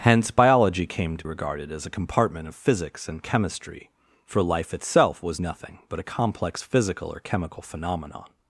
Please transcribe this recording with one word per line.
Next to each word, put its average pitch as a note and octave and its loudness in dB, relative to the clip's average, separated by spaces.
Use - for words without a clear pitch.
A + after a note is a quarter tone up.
Hence A2+ 6
biology A2 6
came D#2+ -4
to D#2 -12
regarded D2 -8
as D#2 -10
a - -10
compartment F2 0
of D#2 -12
physics - -2
and D#2+ -10
chemistry, - -2
for G#2 2
life F2 0
itself G2+ 2
was E2+ -4
nothing - -6
but E2 -6
a - -10
complex - -2
physical F#2+ -2
or D#2+ -12
chemical F2 -4
phenomenon. - -6